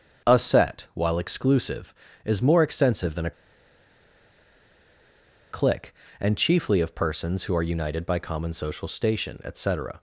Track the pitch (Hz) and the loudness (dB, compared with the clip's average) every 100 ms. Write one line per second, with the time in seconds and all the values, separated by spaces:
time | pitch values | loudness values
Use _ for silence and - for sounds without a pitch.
0 | _ _ - 123 - 123 80 - - - | _ _ 4 4 6 4 4 -2 -14 -2
1 | 82 85 87 - 131 135 - 60 - _ | 0 0 -2 -2 2 2 2 -6 -10 _
2 | - - - 101 123 170 156 - 135 110 | -20 -12 -4 0 4 4 2 2 2 2
3 | 85 80 82 - _ _ _ _ _ _ | -2 -2 -4 -6 _ _ _ _ _ _
4 | _ _ _ _ _ _ _ _ _ _ | _ _ _ _ _ _ _ _ _ _
5 | _ _ _ _ _ - 135 - - _ | _ _ _ _ _ -2 0 0 -6 _
6 | - - 104 107 - 175 - 98 82 - | -20 -4 -2 0 2 2 4 2 2 -2
7 | 82 78 82 92 - 87 82 82 76 80 | -4 -2 -4 -4 -2 -2 0 -2 -2 -4
8 | 85 87 - 78 82 85 - - 82 - | -2 -4 -2 -4 -4 -4 -6 -6 -8 -2
9 | 110 110 - - - - 101 85 62 - | -2 -2 -6 -10 -12 -6 -4 -2 -6 -10